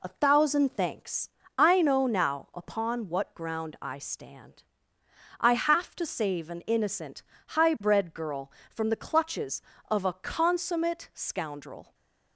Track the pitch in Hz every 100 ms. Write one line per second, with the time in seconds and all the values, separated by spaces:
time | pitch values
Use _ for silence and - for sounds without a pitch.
0 | 180 _ 285 294 302 294 277 - 175 104
1 | - - - _ _ - 320 370 311 269
2 | 262 202 151 139 - - - 226 226 240
3 | 196 175 - - 165 160 160 - 139 139
4 | - - 131 135 123 143 _ _ _ _
5 | _ _ - - 240 240 - 311 - -
6 | 339 - 202 180 160 170 - 226 208 -
7 | 156 - _ - _ 311 330 311 208 202
8 | 175 - 160 139 135 - - - 220 220
9 | - 311 311 - 139 - _ - _ 208
10 | 185 - - - 339 359 - 330 339 339
11 | - - - - 160 147 143 101 - _
12 | _ _ _